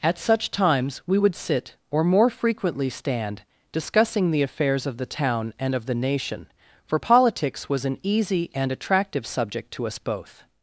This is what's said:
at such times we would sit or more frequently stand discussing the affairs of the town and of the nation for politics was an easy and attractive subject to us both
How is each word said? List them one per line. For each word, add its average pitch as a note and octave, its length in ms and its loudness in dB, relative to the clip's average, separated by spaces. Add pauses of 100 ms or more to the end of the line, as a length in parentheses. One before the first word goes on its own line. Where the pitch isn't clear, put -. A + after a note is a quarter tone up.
at E3 140 2
such - 320 2
times C#3 560 0
we F#3+ 140 2
would G3 160 4
sit - 400 -4 (160)
or D#3 120 2
more F#3+ 260 4
frequently F#3 600 -2
stand A2+ 540 -4 (280)
discussing F#3+ 600 0
the D3+ 100 2
affairs C#3 460 0
of A#2+ 100 -6
the B2+ 80 -6
town A#2 540 -2
and C3 160 -2
of A2+ 100 -4
the B2 100 -2
nation C3 520 -4 (380)
for D#3 120 -2
politics A#3 760 2
was C3+ 160 0
an C3+ 180 -2
easy G3 520 0
and C3+ 160 0
attractive F#3 560 -2
subject A2 460 -4
to A#2+ 140 -4
us G#2+ 120 -6
both - 460 -8 (180)